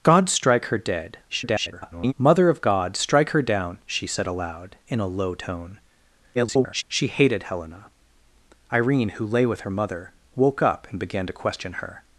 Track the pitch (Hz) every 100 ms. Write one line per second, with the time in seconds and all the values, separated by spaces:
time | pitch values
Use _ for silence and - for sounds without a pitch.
0 | - 170 185 - 131 120 - 117 - 87
1 | 82 - _ - 120 107 87 82 - 82
2 | 113 135 131 170 175 147 110 98 90 101
3 | - 147 151 160 117 101 90 92 - -
4 | 95 - 92 90 85 82 92 - _ 120
5 | 98 92 92 87 - 87 85 101 _ _
6 | _ _ _ 123 117 135 123 - - -
7 | 131 - 139 104 - 92 80 87 - _
8 | _ _ _ _ _ _ _ 120 120 139
9 | 107 - 107 120 123 107 104 98 104 87
10 | 90 _ _ 123 135 139 135 80 - 98
11 | 92 98 90 - 110 - 90 90 90 -
12 | _